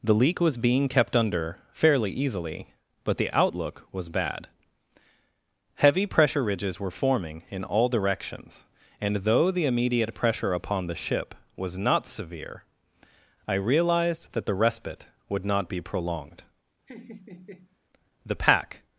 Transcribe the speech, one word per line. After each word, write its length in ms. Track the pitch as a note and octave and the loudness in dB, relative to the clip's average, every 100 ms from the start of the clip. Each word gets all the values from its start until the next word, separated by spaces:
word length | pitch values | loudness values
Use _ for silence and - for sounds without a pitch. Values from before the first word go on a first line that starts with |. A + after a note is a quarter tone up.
The 120 | A2 | 4
leak 260 | G#2+ C3+ F3+ | 6 4 4
was 160 | E3+ B2 | 0 2
being 300 | A#2+ B2+ C#3 | 2 2 4
kept 280 | C3+ A#2 | 2 4
under 420 | B2 A2 F2+ E2 F2+ _ | 2 2 0 -4 -8 _
fairly 400 | - D#3+ C#3 G#2 | 2 4 4 0
easily, 640 | E2 C#3 G2+ E2 - - _ _ _ | -2 -2 -2 -6 -8 -12 _ _ _
but 140 | - G2 | -4 0
the 120 | G#2 | 0
outlook 540 | - F3+ E2+ D#2 - - | 2 0 0 -6 -8 -10
was 180 | F#2+ E2+ | -8 -4
bad. 380 | F#2 E2+ - - _ _ _ _ _ _ _ _ _ _ _ _ | -2 -2 -4 -12 _ _ _ _ _ _ _ _ _ _ _ _
Heavy 320 | - C#3+ D#3 G3+ | 4 4 4 0
pressure 360 | - D3+ D3+ | 4 4 2
ridges 360 | A2+ F#2+ G2 F2 | 0 -2 -4 -4
were 100 | F#2+ | -6
forming 540 | - C3+ B2+ E2 D#2 - | -2 0 0 -2 -10 -10
in 120 | F#2+ | -8
all 240 | G2+ G#2 A#2+ | -2 0 2
directions, 800 | A#2+ G2 G2 - - - - _ _ _ _ | 2 0 -2 -6 -12 -14 -20 _ _ _ _
and 180 | G#2 G#2 | -2 0
though 340 | G2+ A#2+ F3 | 2 4 2
the 140 | F3+ | 0
immediate 500 | D3 A#2+ B2 A#2+ A2 | 0 0 0 0 -2
pressure 380 | - A#2 - G#2 | 0 0 0 -2
upon 340 | F2 - G2 F2 | -2 -2 -4 -2
the 80 | |
ship 400 | E2+ - A2 E2 - _ | -6 -4 -4 -4 -14 _
was 220 | - F#2 F2 | -8 -6 -2
not 300 | G#2+ D#3+ - | 0 0 -2
severe, 560 | - E2 E2 - - _ _ _ _ _ _ _ _ - | -10 -10 -10 -12 -14 _ _ _ _ _ _ _ _ -2
I 60 | |
realized 760 | G2 G2 D3 E3+ E3+ E3+ E3 - | -2 2 2 2 0 0 -4 -6
that 160 | A2+ G#2 | -6 -2
the 80 | |
respite 520 | F#2+ A2+ - - D#2+ - _ _ | 2 2 2 -8 -10 -16 _ _
would 160 | G2 | -4
not 240 | G2 G2+ F2+ | 0 -2 -2
be 120 | F2+ | -6
prolonged. 640 | - F#2+ E2+ E2 C#2+ - - _ _ _ _ B3+ - - - F3 - F#3 _ _ _ _ _ _ | -4 -4 -2 -4 -8 -18 -20 _ _ _ _ -18 -16 -18 -18 -18 -18 -20 _ _ _ _ _ _
The 120 | - G#2 | -8 0
pack 480 | - G2+ - - _ | 2 2 0 -18 _